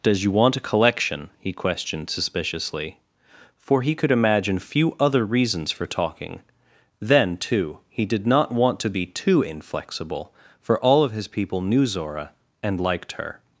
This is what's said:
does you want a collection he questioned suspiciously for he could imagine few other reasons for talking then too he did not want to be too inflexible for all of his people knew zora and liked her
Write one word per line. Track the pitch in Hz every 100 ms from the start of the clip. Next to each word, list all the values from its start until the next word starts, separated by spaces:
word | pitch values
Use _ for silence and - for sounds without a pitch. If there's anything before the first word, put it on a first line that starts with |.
does | 113 98
you | 101
want | 101 123 127
a |
collection | - 107 117 120 - 73 73 _
he | 98
questioned | 92 95 87 - 80 78
suspiciously | - - - 82 80 - 78 78 - _ _ _ - - _
for | - 135
he | 127
could | 156 147
imagine | 120 110 104 98 92
few | - 147 160 -
other | 143 135
reasons | 104 123 120 90 78
for | -
talking | 87 - 82 - 82 85 _ _ _ _ _ _
then | 107 143 98 87
too | - 113 80 - _
he | -
did | 104 110
not | 107 135 -
want | 120 123 -
to | 113
be | 95
too | 87 - 190 175
inflexible | 82 78 - 76 - - 80 73 - _ _ _
for | - 113
all | 127 143
of | 139
his | 110 98
people | - 98 92
knew | 92 123
zora | 131 95 78 76 76 _ _ _
and | 107 92
liked | 92 87 -
her | - 80 - _ _